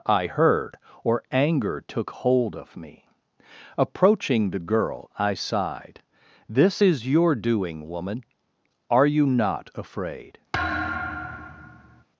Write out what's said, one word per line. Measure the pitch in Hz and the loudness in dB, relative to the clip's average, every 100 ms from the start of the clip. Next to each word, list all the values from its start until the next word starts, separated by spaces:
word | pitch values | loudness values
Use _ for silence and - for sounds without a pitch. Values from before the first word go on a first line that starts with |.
I | - 104 90 | 2 0 0
heard, | - 156 85 64 - _ - | 2 2 2 -2 -14 _ -6
or | - 117 _ | -2 -2 _
anger | 131 147 160 101 73 - | 0 2 0 -2 -4 -6
took | - 104 | -6 -6
hold | - 127 127 113 | -4 2 2 0
of | 82 - | -6 -14
me. | - 80 - _ _ _ _ _ - - - | -16 -16 -18 _ _ _ _ _ -20 -12 -2
Approaching | 170 - 190 214 - 117 101 | -2 4 4 4 2 0 2
the | 92 | -2
girl, | 85 110 85 62 - - | 0 0 0 -4 -12 -2
I | 104 | -2
sighed: | 98 - 110 90 71 - - _ _ _ _ - | -2 -4 -2 -2 -6 -14 -20 _ _ _ _ -2
"This | 113 185 - | 4 4 6
is | 202 139 120 | 4 4 0
your | 151 170 127 | 2 2 2
doing, | 117 113 90 80 78 | 0 0 -2 -6 -8
woman! | 85 92 113 - _ _ _ _ _ _ | -6 -6 -6 -10 _ _ _ _ _ _
Are | 120 147 | 4 4
you | 147 143 | 4 2
not | 127 104 71 - - | 2 0 -2 -8 -12
afraid?" | - - 90 69 58 - _ - - - - 698 719 740 719 740 - - - - - - _ | -10 -8 -8 -8 -14 -20 _ -4 -2 -4 -6 -6 -8 -10 -12 -14 -16 -18 -20 -20 -20 -20 _